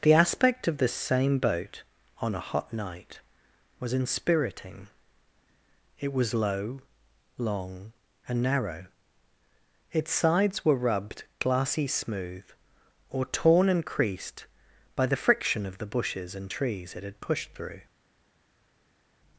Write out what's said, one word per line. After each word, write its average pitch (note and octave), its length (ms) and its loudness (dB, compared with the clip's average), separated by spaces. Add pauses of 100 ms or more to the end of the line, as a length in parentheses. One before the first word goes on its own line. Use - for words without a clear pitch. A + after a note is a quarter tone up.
The D3+ 120 8
aspect F3+ 540 4
of D3+ 120 -2
this B2+ 140 2
same C3+ 440 2
boat G2 460 -2 (380)
on A2+ 120 -2
a F#2 60 -2
hot - 340 -4
night F#2+ 460 -8 (600)
was B2 140 -4
inspiriting. B2 920 -2 (1120)
It C#3 120 -4
was B2+ 220 0
low, A2 480 -2 (560)
long, G2 560 -4 (340)
and A#2+ 140 0
narrow; G#2+ 460 -2 (1040)
its D#3 200 -2
sides F#3 540 2
were D3+ 100 6
rubbed G#2+ 500 -2 (120)
glassy C3+ 480 0
smooth, F#2+ 600 -6 (680)
or C3 160 -2
torn F3 420 4
and F3 160 2
creased - 640 -4 (480)
by C3 100 4
the C3 100 0
friction - 520 0
of F#2 100 -8
the G#2+ 80 -8
bushes F#2+ 480 -4
and G2 160 -8
trees G2 480 -4
it F#2+ 80 -8
had G2+ 180 -10
pushed - 360 -4
through. F2 260 -10 (1600)